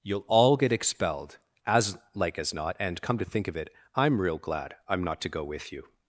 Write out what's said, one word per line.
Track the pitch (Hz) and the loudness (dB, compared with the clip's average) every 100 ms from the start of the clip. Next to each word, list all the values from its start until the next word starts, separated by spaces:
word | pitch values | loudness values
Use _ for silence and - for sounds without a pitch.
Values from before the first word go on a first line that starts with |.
You'll | 98 98 - | -4 -6 4
all | 113 127 139 | 6 8 6
get | 131 | 4
expelled, | 113 - - 90 73 73 - _ _ | 2 -2 -2 -2 -2 -10 -18 _ _
as | - 113 104 90 _ | 2 2 2 -6 _
like | 101 85 82 | -2 -2 -2
as | 76 | -6
not, | 85 80 - | -4 -6 -4
and, | 98 87 | -6 -4
come | - 117 | -4 -2
to | |
think | 98 110 98 | -2 -4 -4
of | 80 | -6
it, | 78 _ _ | -10 _ _
I'm | - 143 120 | 0 2 2
real | 90 80 | 0 -2
glad | - 78 69 - - | -4 -6 -6 -16 -4
I'm | 92 | -2
not | 87 78 | -2 -4
to | - | -6
go | 85 | -6
with | 73 73 - | -8 -10 -10
you." | 69 - _ | -14 -16 _